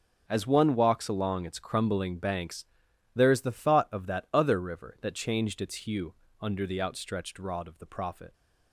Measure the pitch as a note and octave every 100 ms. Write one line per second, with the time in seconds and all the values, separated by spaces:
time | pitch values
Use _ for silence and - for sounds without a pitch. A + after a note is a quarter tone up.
0 | _ _ _ A2 A2 C#3+ D#3 A#2 A2+ A2+
1 | - G2 F#2+ F#2 E2+ - - A2 A2+ G2
2 | F#2 F2 G2 F#2+ F2 - - _ _ _
3 | _ A#2+ C3 C3 C3 - D3+ D3+ - G#2
4 | F#2 F#2 _ C#3+ D3+ G2 F2+ E2+ - -
5 | G#2+ - - A2+ A2 - F#2+ - - G#2
6 | E2 _ _ _ G#2+ G2 F#2+ F#2 F#2 -
7 | - F#2+ - - F#2+ F2 E2+ E2+ - -
8 | F#2 - E2+ _ _ _ _